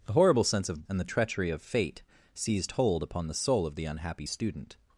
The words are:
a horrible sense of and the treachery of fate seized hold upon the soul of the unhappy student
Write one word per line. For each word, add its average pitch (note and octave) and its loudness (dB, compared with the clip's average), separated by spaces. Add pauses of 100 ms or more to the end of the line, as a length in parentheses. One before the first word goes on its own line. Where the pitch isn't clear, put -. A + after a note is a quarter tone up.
a G#2 -4
horrible D3 6
sense G2+ 0
of D#2+ -6
and F#2+ -2
the F2+ 0
treachery G2 0
of D#2 -2
fate - -2 (300)
seized - -2
hold F#2 2
upon E2 -4
the D#2 -6
soul G#2+ 0
of D2 -6
the D#2+ -4
unhappy D#2 -6
student - -8 (220)